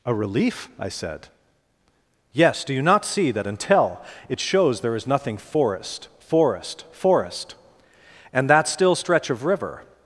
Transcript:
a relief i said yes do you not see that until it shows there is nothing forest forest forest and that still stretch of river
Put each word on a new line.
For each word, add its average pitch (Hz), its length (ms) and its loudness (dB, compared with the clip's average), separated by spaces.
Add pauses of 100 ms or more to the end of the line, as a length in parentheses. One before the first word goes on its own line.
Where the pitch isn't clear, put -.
a 120 80 0
relief 107 560 -2 (100)
i 98 100 -6
said 80 380 -10 (1040)
yes 156 300 4
do 139 100 -6
you 131 80 -2
not 190 240 2
see 170 260 0
that 101 160 -4
until 104 540 0 (280)
it 131 100 -4
shows 165 420 0
there 113 140 -2
is 110 100 -8
nothing 127 320 -2
forest - 720 -4 (120)
forest 143 720 0
forest 135 640 0 (800)
and 131 160 0
that 156 180 6
still 185 280 2
stretch - 340 0
of 120 140 -2
river 131 400 -4 (220)